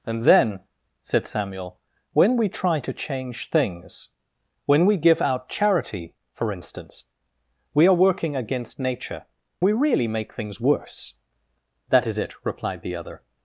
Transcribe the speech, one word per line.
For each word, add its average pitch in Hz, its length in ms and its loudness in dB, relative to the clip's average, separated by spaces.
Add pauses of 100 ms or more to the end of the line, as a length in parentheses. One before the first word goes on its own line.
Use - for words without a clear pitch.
"And 113 220 -4
then," 131 360 4 (380)
said - 280 -2
Samuel, 95 500 -6 (360)
"when 208 220 4
we 226 140 0
try 170 300 -2
to 131 120 -6
change 131 580 -8
things 92 600 -2 (560)
when 147 200 4
we 202 120 2
give 160 240 4
out 135 280 -4
charity, 151 640 -2 (200)
for 113 180 -2
instance 90 540 -8 (680)
we 156 140 6
are 190 60 6
working 175 420 2
against 123 440 -4
Nature, 127 460 -4 (380)
we 202 100 4
really 226 340 2
make 110 260 -4
things 107 280 -8
worse." - 540 -2 (760)
"That 123 160 4
is 107 140 0
it," 95 160 -4 (100)
replied 98 380 -6
the 90 120 -4
other. 85 280 -10 (220)